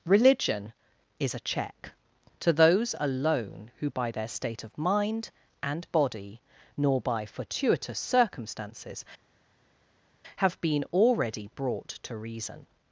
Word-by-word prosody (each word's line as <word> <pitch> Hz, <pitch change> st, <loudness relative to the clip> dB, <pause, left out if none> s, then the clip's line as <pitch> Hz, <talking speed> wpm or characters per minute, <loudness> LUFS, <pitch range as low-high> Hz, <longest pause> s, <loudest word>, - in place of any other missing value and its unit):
Religion 200 Hz, -, +5 dB, 0.5 s
is -, -, -1 dB
a -, -, -5 dB
check, -, -, -4 dB, 0.5 s
to 170 Hz, -, +4 dB
those 170 Hz, +9 st, +6 dB
alone 130 Hz, -7 st, -1 dB
who 145 Hz, -, -2 dB
by 125 Hz, -2 st, -2 dB
their 110 Hz, -1 st, -4 dB
state 115 Hz, -1 st, -5 dB
of 110 Hz, -, -14 dB
mind 205 Hz, +7 st, 0 dB, 0.3 s
and 150 Hz, +5 st, -4 dB
body, 115 Hz, -, 0 dB, 0.4 s
nor 140 Hz, -3 st, +3 dB
by 115 Hz, -4 st, -1 dB
fortuitous 255 Hz, -, -1 dB
circumstances, 115 Hz, -, -1 dB, 1.3 s
have 190 Hz, -2 st, +2 dB
been 150 Hz, -4 st, +1 dB
already 170 Hz, -, +3 dB
brought 135 Hz, -3 st, -3 dB
to 115 Hz, -, -8 dB
reason. 115 Hz, 0 st, -8 dB
140 Hz, 115 wpm, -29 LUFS, 115-180 Hz, 1.3 s, those